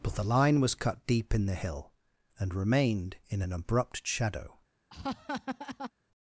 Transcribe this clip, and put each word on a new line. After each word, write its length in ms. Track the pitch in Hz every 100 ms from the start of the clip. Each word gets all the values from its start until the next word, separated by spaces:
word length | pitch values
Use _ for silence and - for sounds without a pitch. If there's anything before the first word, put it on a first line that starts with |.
But 120 | -
the 80 | -
line 380 | 101 123 143 147
was 140 | 127
cut 300 | - 123 92
deep 280 | - 120 110
in 120 | 110
the 100 | 98
hill 360 | 90 92 69 - _ _ _ _ -
and 140 | 95
remained 640 | 92 98 131 131 104 92 - -
in 140 | 101
an 120 | 92
abrupt 560 | 90 - 120 - - -
shadow. 520 | - 113 67 - - _ _ _ - 269 - - 269 - 254 277 247 254 _ _ _